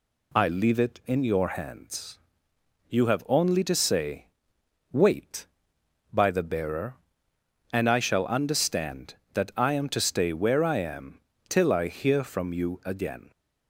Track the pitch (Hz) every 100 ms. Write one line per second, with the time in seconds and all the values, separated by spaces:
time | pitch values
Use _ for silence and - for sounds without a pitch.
0 | _ _ _ 110 95 90 113 117 120 -
1 | - 131 123 95 90 - 73 - - -
2 | - - _ _ _ _ _ _ _ 120
3 | 120 101 - 139 180 180 185 175 - 90
4 | 73 71 _ _ _ _ _ _ _ 131
5 | 196 69 _ - - _ _ _ _ _
6 | _ 107 101 90 82 82 78 78 113 131
7 | _ _ _ _ _ _ _ 120 117 123
8 | - 98 92 123 143 151 - 87 78 65
9 | 64 - _ 104 98 - 127 147 143 120
10 | - - 87 80 107 139 165 135 85 69
11 | 67 - _ _ _ 190 170 90 85 -
12 | 135 139 127 - 90 87 87 90 92 95
13 | 87 62 - _ _ _